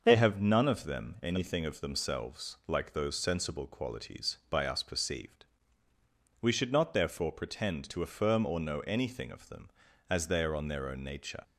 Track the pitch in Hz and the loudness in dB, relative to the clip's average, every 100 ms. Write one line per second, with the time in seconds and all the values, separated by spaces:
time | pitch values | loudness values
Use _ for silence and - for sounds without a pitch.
0 | - 113 113 98 101 110 143 107 73 65 | 10 10 8 6 6 6 6 2 -2 -6
1 | 57 - - 92 87 87 80 - 71 69 | -6 -6 -2 -2 0 -2 -2 -4 -6 -4
2 | - 65 58 - - - - 73 - 78 | -2 -2 -4 -10 -12 -12 -2 -2 0 -2
3 | 71 - - 90 - 76 69 - 65 57 | -2 -2 -2 0 -2 -6 -10 -8 -6 -6
4 | - - - - _ 78 69 65 - - | -10 -6 -6 -6 _ -2 0 -4 -6 -6
5 | - 67 50 _ - _ _ _ _ _ | -4 -6 -10 _ -20 _ _ _ _ _
6 | _ _ _ _ 117 117 123 143 160 104 | _ _ _ _ 0 2 2 2 2 2
7 | 82 - 82 - 85 - 107 78 - 90 | 0 0 -4 -4 -10 -4 -2 -2 -6 -6
8 | 82 - 107 110 101 82 78 73 - 113 | -6 0 2 4 2 0 -2 -4 -2 -2
9 | 127 - 64 - - - - _ - _ | -2 -6 -10 -12 -14 -16 -16 _ -20 _
10 | _ 90 82 87 80 76 76 71 67 65 | _ -2 0 0 2 0 -2 -4 -4 -6
11 | 69 69 - - - | -8 -8 -10 -12 -14